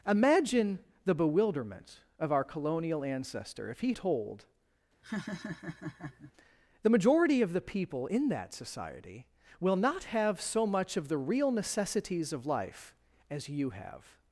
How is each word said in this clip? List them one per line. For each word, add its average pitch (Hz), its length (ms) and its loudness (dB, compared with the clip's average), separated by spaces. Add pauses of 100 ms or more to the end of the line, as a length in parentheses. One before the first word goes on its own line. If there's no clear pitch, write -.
Imagine 226 720 4 (260)
the 185 100 4
bewilderment 151 840 0 (200)
of 156 120 0
our 139 120 4
colonial 160 600 -2
ancestor 131 680 -6
if 117 120 -10
he 254 120 0
told: 110 520 -2 (2500)
"The 214 60 6
majority 262 520 6
of 175 120 2
the 175 80 0
people 156 460 -4
in 262 220 0
that 107 240 -4
society 92 760 -12 (320)
will 185 160 2
not 269 300 0
have 214 360 0
so 220 260 0
much 190 300 -2
of 156 100 -4
the 156 100 0
real 240 340 2
necessities 190 840 -2
of 123 120 -8
life 123 500 -4 (340)
as 143 200 -8
you 143 220 -2
have. - 460 -16 (160)